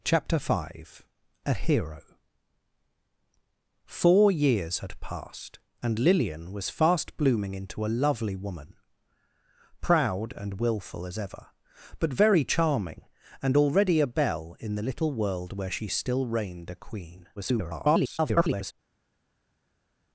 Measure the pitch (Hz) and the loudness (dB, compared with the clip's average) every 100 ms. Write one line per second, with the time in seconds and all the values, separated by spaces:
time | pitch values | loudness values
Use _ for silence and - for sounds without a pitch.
0 | - 160 - 156 - 98 76 - 76 - | 2 0 2 -2 2 0 -2 -12 -16 -20
1 | _ _ _ _ - - - 135 78 76 | _ _ _ _ -2 2 4 4 0 -8
2 | _ _ _ _ _ _ _ _ _ _ | _ _ _ _ _ _ _ _ _ _
3 | _ _ _ _ _ _ _ _ - - | _ _ _ _ _ _ _ _ -18 2
4 | 170 190 208 170 143 113 82 - - - | 4 6 6 4 2 2 0 -6 -6 -6
5 | - 85 - - - - _ _ 117 110 | -6 -6 -10 -14 -16 -18 _ _ -2 2
6 | 139 190 104 78 85 101 - - 160 175 | 4 4 0 -4 -8 -8 -8 0 2 2
7 | - - 143 113 98 95 95 - 107 117 | -4 0 2 2 -2 -6 -8 -4 -2 0
8 | 147 120 110 95 98 85 71 - _ _ | 0 0 -4 -4 -6 -8 -12 -20 _ _
9 | _ _ _ _ _ _ _ - - 170 | _ _ _ _ _ _ _ -10 0 2
10 | 123 95 113 - 101 95 117 110 - 90 | 2 -2 -6 -6 -6 -2 0 -2 -6 -10
11 | 90 95 101 - - _ _ - - - | -8 -6 -8 -10 -18 _ _ -20 -20 -4
12 | 156 131 214 190 131 - 165 131 87 78 | -2 4 6 6 2 2 2 2 -2 -8
13 | - _ - - 135 135 147 160 196 160 | -18 _ -20 -4 2 4 4 4 4 2
14 | 139 156 127 80 82 85 107 104 113 - | 2 0 0 0 -6 -8 -4 -2 -4 -2
15 | 156 123 101 92 90 98 95 - 104 - | -2 0 0 0 -4 -4 -4 -4 -4 -4
16 | - 127 123 113 101 87 85 90 - 107 | -2 -2 0 -2 -2 -8 -10 -10 -8 -8
17 | 85 90 87 - - 120 82 85 147 170 | -10 -16 -14 -10 -2 0 0 -2 2 2
18 | 143 - 160 113 170 101 98 - _ _ | 0 -2 2 4 4 0 -4 -12 _ _
19 | _ _ _ _ _ _ _ _ _ _ | _ _ _ _ _ _ _ _ _ _
20 | _ | _